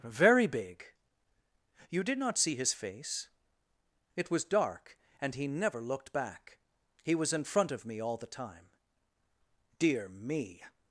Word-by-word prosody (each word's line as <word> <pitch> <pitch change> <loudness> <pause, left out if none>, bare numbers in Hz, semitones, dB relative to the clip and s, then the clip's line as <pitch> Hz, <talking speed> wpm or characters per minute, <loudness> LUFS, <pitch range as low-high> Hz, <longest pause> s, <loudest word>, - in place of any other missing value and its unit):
"Very 210 - +8
big." 90 - -7 1.0
"You 180 +3 0
did 270 +6 0
not 250 -5 -1
see 160 - +5
his 130 -1 +3
face?" - - -6 0.9
"It 175 0 -3
was 165 -2 +2
dark 210 +1 0 0.2
and 140 -2 -3
he 140 +2 -3
never 155 - -1
looked 135 +3 -6
back 130 - -6 0.5
he 165 - +3
was 160 -1 +1
in 160 -2 0
front 190 +3 +2
of 130 -4 -7
me 110 -1 -8
all 115 +1 -3
the 120 +1 -12
time." 95 -10 -12 1.1
"Dear 155 -11 +3
me!" 100 - -6
140 Hz, 150 wpm, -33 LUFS, 115-170 Hz, 1.1 s, Very